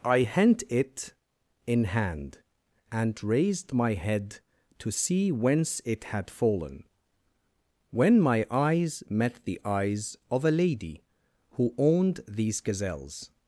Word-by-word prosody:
I 125 +1 +4
hent 195 - +4
it 130 +2 -3 0.5
in 120 -1 +2
hand 90 -10 -4 0.5
and 115 -1 -2
raised 165 - 0
my 120 -3 +2
head 105 +1 -4 0.4
to 110 - -5
see 185 - +1
whence 145 +5 +1
it 110 -2 -4
had 100 -4 -6
fallen, 85 - -2 1.1
when 220 +4 +6
my 115 - +3
eyes 155 +5 +1
met 120 +3 -1
the 95 - -6
eyes 105 +1 -2 0.2
of 130 +4 0
a 160 - +5
lady 145 - -1 0.5
who 120 -1 -1
owned 170 +6 +3
these 110 0 -2
gazelles. 95 -10 -6
115 Hz, 125 wpm, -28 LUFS, 105-150 Hz, 1.1 s, when